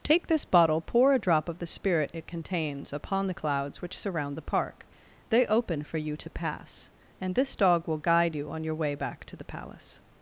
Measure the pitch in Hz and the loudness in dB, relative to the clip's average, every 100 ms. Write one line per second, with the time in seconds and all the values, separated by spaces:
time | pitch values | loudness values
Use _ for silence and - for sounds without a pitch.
0 | - 339 - 320 - 180 165 156 - 240 | 4 2 4 0 4 4 6 2 2 4
1 | 262 269 190 160 165 165 170 - 196 165 | 6 4 4 2 2 -8 -8 -2 0 2
2 | 143 165 - 170 156 175 156 143 - 151 | 0 -6 -8 -8 -4 -2 -2 -4 -6 -8
3 | - 196 196 180 151 139 143 - 175 - | -4 -2 -2 -2 -2 0 -2 -6 -10 -6
4 | 202 170 143 143 - 190 143 - - - | -4 -2 -2 -4 -2 -2 -2 -8 -20 -20
5 | - - _ 226 254 220 233 151 151 160 | -20 -20 _ 2 4 2 2 -4 -2 -4
6 | 151 151 160 - 165 - - - - _ | -2 -6 -6 -4 -4 -6 -10 -14 -14 _
7 | - _ 185 185 269 - 190 175 165 156 | -20 _ -2 0 0 4 4 4 2 -2
8 | 170 170 170 156 147 160 160 156 151 143 | 2 4 2 0 -6 -4 -4 -2 -2 -2
9 | 131 - - 165 - - - - - - | -4 -6 -14 -12 -10 -10 -10 -12 -14 -16
10 | _ - | _ -20